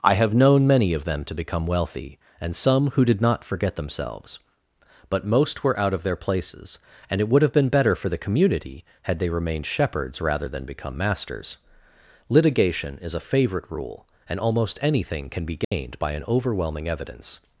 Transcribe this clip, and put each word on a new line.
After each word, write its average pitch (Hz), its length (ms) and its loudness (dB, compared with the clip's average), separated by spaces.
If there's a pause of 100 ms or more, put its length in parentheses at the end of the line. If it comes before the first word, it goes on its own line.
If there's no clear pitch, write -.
I 101 120 6
have 107 180 2
known 139 320 6
many 123 280 4
of 76 120 -2
them 73 200 -2
to 80 100 -6
become 82 320 -2
wealthy, 78 500 -2 (220)
and 85 160 -6
some 135 360 4
who 131 140 4
did 110 160 2
not 117 220 2
forget 95 320 -2
themselves; 67 640 -8 (720)
but 98 160 -2
most 123 360 2
were 135 140 2
out 101 160 2
of 90 80 -4
their 90 140 0
places, - 640 -6 (280)
and 98 140 -2
it 107 80 0
would 139 140 6
have 139 100 2
been 139 160 4
better 123 260 4
for - 140 -4
the 82 80 -2
community 98 680 -2 (200)
had 87 160 -2
they 90 100 0
remained 82 380 -2
shepherds 71 520 -2
rather 76 300 -2
than 67 160 -8
become 67 320 -10
masters. 80 600 -4 (720)
Litigation 117 680 2
is 82 160 -8
a 80 60 -4
favourite 107 500 -2
rule, 64 380 -10 (200)
and 95 120 -6
almost 113 420 -2
anything 95 480 -2
can 87 160 -6
be 80 120 -6
gained 69 420 -6
by 73 140 -2
an 76 140 -6
overwhelming 92 640 -2
evidence. 76 520 -8 (200)